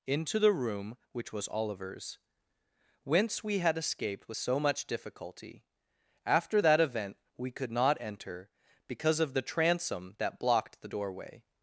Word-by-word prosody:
Into 155 +9 0
the 215 0 +8
room 115 - -3
which 120 -1 -7
was 105 -2 -3
Oliver's, 105 -3 -5 0.8
whence 195 +12 +2
we 210 -2 0
had 165 -3 +3
escaped 105 -10 -3
with 110 - -6
so 125 +5 0
much 145 -1 +1
difficulty - - -9 0.6
after 205 +6 +4
that 160 -5 +7
event, 115 -11 0 0.2
we 125 +1 -5
could 130 -1 -5
not 130 +5 +3
enter 100 -2 -9 0.4
because 155 0 +1
of 150 -5 +1
the 135 - +2
transom 160 - 0
that - - -3
blocked - - +1
the - - -10
doorway. 100 -2 -7
130 Hz, 150 wpm, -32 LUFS, 105-160 Hz, 0.8 s, the